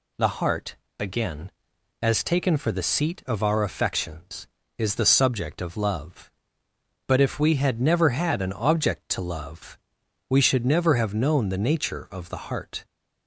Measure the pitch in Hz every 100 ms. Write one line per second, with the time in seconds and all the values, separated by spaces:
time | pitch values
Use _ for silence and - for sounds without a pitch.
0 | _ - 110 - 160 85 - - _ -
1 | 104 117 104 78 87 _ _ _ _ _
2 | 113 113 - 180 185 156 117 95 - -
3 | 151 180 - 107 107 107 104 - 113 -
4 | - 80 - - - _ _ - 110 -
5 | 107 - 131 110 78 - 87 107 104 85
6 | 80 - - _ _ _ _ _ _ _
7 | - 131 139 - 156 147 139 117 135 165
8 | 160 123 175 117 92 - 120 165 123 87
9 | _ - 87 80 73 78 - - _ _
10 | _ _ _ 135 - 127 123 160 170 123
11 | 110 104 131 151 101 95 113 160 - 71
12 | 69 92 85 - - 117 - - - _
13 | _ _